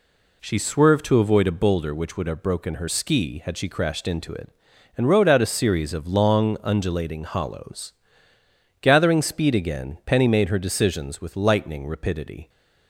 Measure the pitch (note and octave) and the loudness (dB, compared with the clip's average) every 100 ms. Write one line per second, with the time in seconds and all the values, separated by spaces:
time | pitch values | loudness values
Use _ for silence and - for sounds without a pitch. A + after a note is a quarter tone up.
0 | _ _ _ _ - G#2+ - - D3+ D3+ | _ _ _ _ -6 -4 -4 4 4 4
1 | - B2+ G#2 G#2+ F#2 F2 G#2+ F#2 D2+ D2 | 2 2 4 4 4 2 2 2 -2 -6
2 | E2 - E2+ D#2 F#2+ F2 F2+ D2+ E2 - | -6 -6 -6 -4 -2 -2 -4 -8 -6 -6
3 | - D3 D2 E2 - E2+ F#2+ - E2 D2+ | -2 -2 -2 -6 -10 -8 -8 -4 -4 -4
4 | G2 E2 E2 - - _ _ _ _ - | -6 -6 -6 -14 -14 _ _ _ _ -4
5 | B2 G3+ F#3 C3+ A2+ - A#2 F2 D2+ E2 | 2 4 6 4 2 0 0 0 -2 -6
6 | D#2+ G2 G#2 G#2+ A2 G#2+ G2+ G#2 F#2 E2+ | -2 2 4 4 2 -2 -2 -2 0 -4
7 | E2 D#2 D#2+ F#2+ C#2 G1+ G1+ - - _ | -4 -8 -6 -6 -6 -10 -16 -16 -18 _
8 | _ _ _ _ _ _ _ _ C3+ D3 | _ _ _ _ _ _ _ _ 4 6
9 | E3+ D#3+ - - D3+ A2+ E2 C#2+ C2 D#2 | 6 2 0 0 2 2 -2 -6 -8 -12
10 | - B2+ B2+ A2 F#2 G2+ F#2 - G#2 E2 | 0 2 4 4 2 0 -2 0 0 0
11 | C#2 C#2 E2+ G2 G#2 G#2+ - D2 C#2 D#2+ | -10 -10 -10 -2 0 0 -2 -10 -8 -6
12 | G2+ D#2 D2 G1+ D#2 _ _ _ | -6 -6 -8 -14 -18 _ _ _